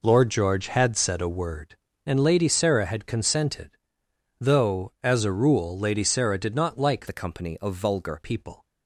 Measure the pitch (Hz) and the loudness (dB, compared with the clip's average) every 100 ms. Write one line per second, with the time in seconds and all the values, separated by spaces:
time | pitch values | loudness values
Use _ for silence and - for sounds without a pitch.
0 | 113 120 120 113 98 98 - 127 127 107 | 6 6 4 2 0 0 -2 2 2 2
1 | - 87 87 87 85 78 76 - _ _ | -2 -2 -4 -4 -6 -8 -12 -20 _ _
2 | - 135 143 175 165 - 165 127 92 107 | -2 2 4 4 2 2 2 2 0 -6
3 | - 113 107 156 147 - - _ _ _ | -4 -4 -2 0 -2 -4 -14 _ _ _
4 | _ _ _ _ 120 143 110 95 95 _ | _ _ _ _ 2 4 2 -2 -6 _
5 | 123 127 104 95 139 127 85 92 107 104 | 0 0 0 2 4 4 0 -4 -2 0
6 | 98 - 120 98 110 120 165 127 143 131 | 0 0 0 0 -2 -2 -4 0 -2 -2
7 | - - 90 - 87 80 101 90 104 101 | -8 -8 -8 -8 -8 -6 -6 -2 -2 -2
8 | 82 76 - 113 - - _ _ | -4 -10 -6 -8 -8 -20 _ _